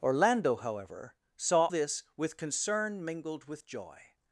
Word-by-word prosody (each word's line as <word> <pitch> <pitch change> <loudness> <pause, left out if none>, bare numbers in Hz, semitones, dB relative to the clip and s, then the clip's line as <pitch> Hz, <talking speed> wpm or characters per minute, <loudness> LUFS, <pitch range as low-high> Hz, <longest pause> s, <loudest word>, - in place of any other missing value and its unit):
Orlando, 205 - +5
however, 105 -5 -9 0.2
saw 165 -1 +5
this 150 -3 -1
with 160 +1 -4
concern 205 +5 -1
mingled 160 -1 -7
with 150 +1 -12
joy. - - -12
160 Hz, 125 wpm, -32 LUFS, 145-180 Hz, 0.2 s, Orlando